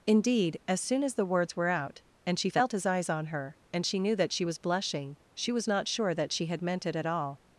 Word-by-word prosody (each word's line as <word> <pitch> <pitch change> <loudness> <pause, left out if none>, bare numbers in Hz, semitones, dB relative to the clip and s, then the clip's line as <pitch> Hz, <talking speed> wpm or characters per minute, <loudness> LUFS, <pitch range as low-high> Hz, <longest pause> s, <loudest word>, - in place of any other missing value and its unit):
Indeed, 215 -6 +4
as 185 -1 +1
soon 260 +7 +1
as 270 -4 -1
the 215 -4 +2
words 180 -2 +1
were 175 0 +1
out, 170 -6 -2 0.2
and 180 0 +1
she 190 - +2
felt 245 +7 +3
his 205 -4 -2
eyes 185 -2 +1
on 155 -1 -1
her, 145 -2 -6 0.2
and 175 0 -1
she 200 - +1
knew 210 +4 +2
that 180 -7 +1
she 180 - +1
was 170 -2 -2
blushing, 160 -6 -2 0.2
she 240 - -2
was 235 -3 -1
not 200 -2 +1
sure 205 -7 +1
that 155 -3 -2
she 170 - 0
had 170 0 -4
meant 180 +1 -2
it 165 -1 -2
at 160 0 -2
all. 145 -5 -3
180 Hz, 260 wpm, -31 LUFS, 165-200 Hz, 0.2 s, Indeed